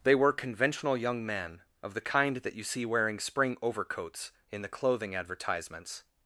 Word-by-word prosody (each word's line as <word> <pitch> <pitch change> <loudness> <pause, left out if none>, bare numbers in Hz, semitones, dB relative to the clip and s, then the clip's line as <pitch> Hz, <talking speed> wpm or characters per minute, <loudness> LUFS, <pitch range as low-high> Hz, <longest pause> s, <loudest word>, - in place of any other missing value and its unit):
They 135 +1 +9
were 140 +1 +7
Conventional 130 +3 +1
Young 120 -1 -1
Men, 90 -6 -4 0.2
of 100 - -8
the 115 - -3
Kind 140 -2 +3
that 125 - -6
you 110 - -8
see 120 +3 -2
wearing 110 -2 +2
Spring 135 +1 +2
Overcoats 105 -4 -4 0.2
in 105 -1 -8
the 100 - -6
Clothing 120 -7 0
Advertisements. 90 0 -5
115 Hz, 175 wpm, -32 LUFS, 105-130 Hz, 0.2 s, They